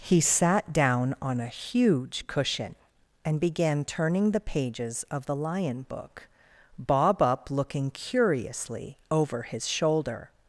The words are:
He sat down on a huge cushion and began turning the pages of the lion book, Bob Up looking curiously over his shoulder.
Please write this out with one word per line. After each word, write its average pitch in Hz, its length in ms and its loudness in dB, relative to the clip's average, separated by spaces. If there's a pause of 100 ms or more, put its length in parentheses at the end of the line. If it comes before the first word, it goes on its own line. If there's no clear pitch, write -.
He 180 160 4
sat 175 540 2
down 127 480 2
on 131 180 -2
a 117 80 -6
huge 180 760 0
cushion - 500 -4 (480)
and 151 160 0
began 160 460 0
turning 180 460 0
the 208 80 0
pages 120 720 -4
of 139 160 -6
the 143 100 -2
lion 151 540 -2
book, - 400 -12 (480)
Bob 147 440 2
Up 131 300 2
looking 139 400 -2
curiously - 1040 -2 (140)
over 147 300 0
his - 260 -8
shoulder. 156 640 0 (180)